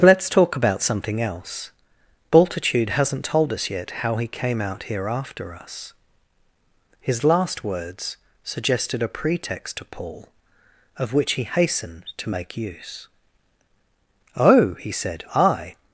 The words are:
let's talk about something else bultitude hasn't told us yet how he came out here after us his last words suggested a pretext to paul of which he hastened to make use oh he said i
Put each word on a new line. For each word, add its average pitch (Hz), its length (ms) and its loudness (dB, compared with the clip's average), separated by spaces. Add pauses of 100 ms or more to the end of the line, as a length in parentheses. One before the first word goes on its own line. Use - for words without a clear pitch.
let's 185 280 8
talk 180 240 4
about 113 260 2
something 107 400 -2
else 90 480 -6 (640)
bultitude 156 600 4
hasn't 139 320 0
told 156 300 0
us - 160 -4
yet 90 220 -6
how 117 240 -2
he 113 120 -2
came 120 320 -4
out 98 240 -6
here 101 240 -4
after 113 460 -8
us - 400 -14 (1040)
his 117 240 -2
last 165 400 2
words 90 540 -6 (260)
suggested 120 600 -2
a 113 40 -2
pretext - 680 -4
to - 80 -12
paul - 460 -12 (680)
of 117 160 -4
which 139 200 2
he 123 100 -2
hastened 90 640 -2 (120)
to - 140 -6
make 90 260 -6
use - 520 -10 (1300)
oh 151 380 6
he - 160 -10
said 87 340 -6 (100)
i 127 420 2 (180)